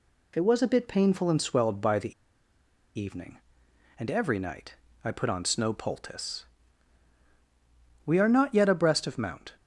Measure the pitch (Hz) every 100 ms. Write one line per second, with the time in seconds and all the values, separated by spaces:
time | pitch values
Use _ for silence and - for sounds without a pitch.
0 | _ _ _ 160 190 240 240 247 247 196
1 | 196 180 175 156 - 131 113 101 107 104
2 | 107 _ _ _ _ _ _ _ _ 110
3 | 98 90 78 - _ _ _ _ _ -
4 | 117 190 190 101 92 - - - _ _
5 | 117 - 123 92 90 - 113 110 - 71
6 | - - - - - _ _ _ _ _
7 | _ _ _ _ _ _ _ _ _ _
8 | - 175 214 254 277 208 202 175 165 151
9 | 135 - 101 73 - -